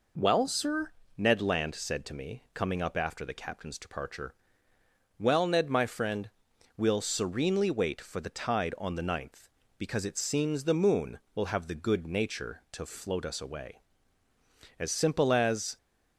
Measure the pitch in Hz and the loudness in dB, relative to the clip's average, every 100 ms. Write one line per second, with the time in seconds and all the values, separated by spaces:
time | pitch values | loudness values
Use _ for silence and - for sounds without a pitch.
0 | _ 160 98 147 247 - 294 302 311 - | _ 2 4 6 4 0 0 -2 -4 -10
1 | - - 107 110 98 85 78 - - 73 | -18 2 6 6 4 2 0 -4 -4 -4
2 | - 73 67 123 _ - 95 90 85 87 | -4 -10 -10 -12 _ -4 -2 0 0 0
3 | 80 - 69 - - 78 78 - - - | -4 -4 -10 -8 -10 -10 -12 -12 -10 -8
4 | 69 - 67 _ _ _ _ _ _ _ | -8 -8 -12 _ _ _ _ _ _ _
5 | _ - 110 156 175 170 151 131 120 - | _ 0 2 4 4 2 2 0 0 -2
6 | 110 104 101 _ _ _ - - 110 104 | -2 -2 -6 _ _ _ -20 2 2 2
7 | - - 95 101 170 196 202 120 85 69 | 0 -2 -2 0 2 2 2 2 0 -2
8 | - 92 82 - - 113 85 - 98 85 | -8 -8 -8 -6 -2 0 0 -2 -4 -2
9 | 87 82 65 - - _ _ _ 98 110 | -2 -2 -6 -18 -20 _ _ _ -4 -2
10 | 101 - - 147 151 147 143 160 202 123 | -2 -4 -2 0 0 0 0 4 4 2
11 | 69 58 _ - 95 101 85 78 113 104 | -2 -12 _ -4 -2 -2 -4 -4 0 0
12 | 80 95 110 - 62 - _ - 80 - | 0 -2 -2 -4 -8 -12 _ -12 -10 -10
13 | 98 92 82 - 69 73 62 - _ _ | -4 -4 -4 -8 -8 -10 -10 -16 _ _
14 | _ _ _ _ _ _ - _ 82 - | _ _ _ _ _ _ -20 _ -4 2
15 | 160 151 135 123 117 110 - - _ _ | 2 4 6 6 6 2 -4 -10 _ _
16 | _ | _